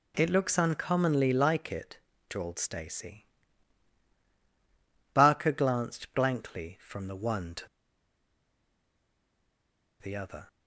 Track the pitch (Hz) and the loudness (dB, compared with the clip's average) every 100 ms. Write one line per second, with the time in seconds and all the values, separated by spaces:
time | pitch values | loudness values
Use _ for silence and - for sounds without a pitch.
0 | _ - 165 185 190 - 165 156 - 180 | _ -2 2 2 2 0 2 0 0 2
1 | 170 147 131 127 143 160 - 82 - - | 4 4 2 4 2 0 -4 -10 -10 -20
2 | _ _ _ 104 85 85 - 87 80 - | _ _ _ -8 -6 -6 -8 -8 -10 -12
3 | 87 104 _ _ _ _ _ _ _ _ | -14 -18 _ _ _ _ _ _ _ _
4 | _ _ _ _ _ _ _ _ _ _ | _ _ _ _ _ _ _ _ _ _
5 | _ - 143 147 165 139 135 123 117 - | _ 6 6 6 -2 2 0 2 -2 -10
6 | - - 131 123 - 92 82 90 - 101 | -6 0 0 0 -8 -10 -10 -14 -12 -8
7 | 95 95 113 104 85 85 - _ _ _ | -8 -4 -2 -2 -4 -10 -16 _ _ _
8 | _ _ _ _ _ _ _ _ _ _ | _ _ _ _ _ _ _ _ _ _
9 | _ _ _ _ _ _ _ _ _ _ | _ _ _ _ _ _ _ _ _ _
10 | 98 101 95 73 - _ | -8 -8 -8 -12 -16 _